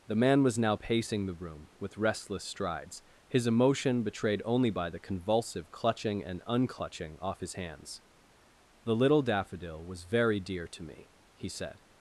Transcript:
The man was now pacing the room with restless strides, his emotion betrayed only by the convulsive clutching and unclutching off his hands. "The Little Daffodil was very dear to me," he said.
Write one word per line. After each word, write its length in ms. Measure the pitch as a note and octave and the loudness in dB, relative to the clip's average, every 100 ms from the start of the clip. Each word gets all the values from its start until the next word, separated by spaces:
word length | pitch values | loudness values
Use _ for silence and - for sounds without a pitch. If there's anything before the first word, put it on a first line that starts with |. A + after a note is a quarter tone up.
| - | 0
The 80 | |
man 280 | A2 B2+ C#3+ | 2 6 6
was 160 | C3+ A#2 | 4 4
now 160 | A2+ | 2
pacing 540 | G#2 - A#2 - G#2+ F#2+ | 0 2 0 2 -2 -2
the 60 | |
room 340 | E2+ F2+ D2+ D#2+ - | -6 -10 -12 -18 -10
with 180 | G2 - | -10 0
restless 480 | A2 G#2+ - F#2+ | 0 0 -6 -8
strides, 580 | - - F#2+ D#2 D2 - - - _ | -8 -4 -4 -4 -8 -16 -18 -20 _
his 200 | B2+ A#2+ | 0 4
emotion 560 | A2+ C3 C#3 C#3 B2 | 6 6 4 2 0
betrayed 380 | G#2+ - A2+ G2+ | -2 -2 0 0
only 260 | A2+ B2 B2 | 2 2 2
by 180 | F#2 E2+ | 0 -4
the 100 | E2 | -8
convulsive 720 | - F#2+ F2 A2+ - F#2 D#2+ | -6 -4 2 2 0 -10 -10
clutching 520 | - A#2 A2+ A2 G#2 | 0 0 0 -4 -4
and 180 | D#2 F2+ - | -6 -10 -2
unclutching 720 | A#2+ B2+ - D#2+ - E2 D#2+ | 0 0 -2 -8 -8 -12 -6
off 220 | F#2+ F2+ | -8 -6
his 140 | F2+ | -8
hands. 460 | - E2+ D2+ - - _ _ _ _ _ _ _ _ | -8 -10 -10 -16 -18 _ _ _ _ _ _ _ _
"The 100 | A#2 | -2
Little 280 | A2+ C3 D3+ | 4 6 6
Daffodil 600 | B2+ G2+ F#2+ F2+ E2+ D#2 | 4 0 -2 -10 -10 -10
was 200 | E2+ F2+ | -10 -12
very 340 | F2 A#2 A#2 G#2 | -2 2 4 2
dear 280 | F#2 F#2 E2 | -2 -6 -6
to 140 | - | -10
me," 280 | D#2+ C2 - _ _ | -14 -14 -20 _ _
he 140 | _ G2 | _ -10
said. 320 | - D#2+ - _ _ | -8 -10 -12 _ _